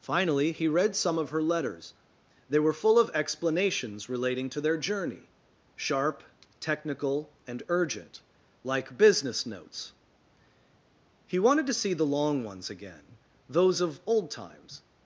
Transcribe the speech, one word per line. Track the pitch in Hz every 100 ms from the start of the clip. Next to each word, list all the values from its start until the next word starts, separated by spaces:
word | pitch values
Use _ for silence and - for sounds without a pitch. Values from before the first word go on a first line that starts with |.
Finally, | - 156 185 139 151
he | 156 160
read | 160 208
some | 196 180 165
of | 143
her | 156
letters; | 156 170 131 82 - _ _ _ _ _ _
they | 147
were | 156
full | 156 214 226
of | -
explanations | 156 151 - 165 165 196 - 113 104 -
relating | 123 127 127 131
to | 147
their | 147
journey, | 160 160 208 165 87 - _ _ _ _
sharp, | - - 139 147 151 - _ - _
technical, | - 151 156 135 139 143 151 _
and | - 120 -
urgent, | 175 165 104 98 - _ _ _ _
like | 127 131 131 127
business | 208 - 135 -
notes. | 120 95 - - - _ _ _ _ _ _ _ _ _ _ _ _ _ _
He | 185
wanted | 214 285 269
to |
see | 226 202
the | 165
long | 151 143 147 143
ones | 110 95 90
again, | 95 95 78 - - _ _ -
those | 143 185 170
of | 175 139 -
old | 226 170
times. | - 90 76 - - _ _